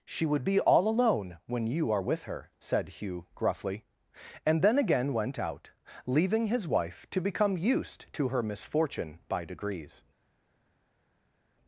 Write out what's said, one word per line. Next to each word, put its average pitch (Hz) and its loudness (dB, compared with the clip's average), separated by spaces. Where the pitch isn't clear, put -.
"She - -2
would 147 2
be 196 2
all 170 6
alone 170 2
when 117 0
you 135 0
are 101 2
with 131 -2
her," 73 -8
said 98 0
Hugh, 90 -6
gruffly, 101 -2
and 156 4
then 233 6
again 143 2
went 113 -2
out, 82 -6
leaving 180 2
his 208 -2
wife 90 -2
to 185 0
become 196 2
used 175 -2
to 135 0
her 127 0
misfortune 104 -2
by 90 -2
degrees. 85 -6